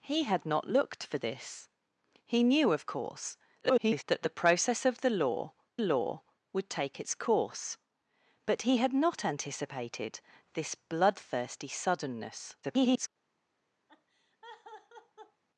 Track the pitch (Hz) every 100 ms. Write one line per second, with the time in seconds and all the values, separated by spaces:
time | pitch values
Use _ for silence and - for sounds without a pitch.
0 | - 311 254 185 156 151 - 240 - -
1 | - 139 117 110 - - - _ _ _
2 | _ _ _ 240 240 285 262 151 - 143
3 | 113 - - - _ _ - 262 214 151
4 | - - 160 - 175 175 - 233 254 233
5 | 262 202 135 110 - _ _ - 202 135
6 | - - _ _ _ 190 - - 139 -
7 | - - - 202 107 - - - _ _
8 | _ _ _ _ - 208 226 254 254 269
9 | 320 - 185 147 143 - 147 135 120 -
10 | 110 - _ - _ - 151 - _ 165
11 | 190 196 - 127 123 - 139 - - 175
12 | 139 117 110 - - - 143 254 254 262
13 | - _ _ _ _ _ _ _ _ -
14 | _ _ _ _ 466 440 - 427 _ 466
15 | _ - - _ _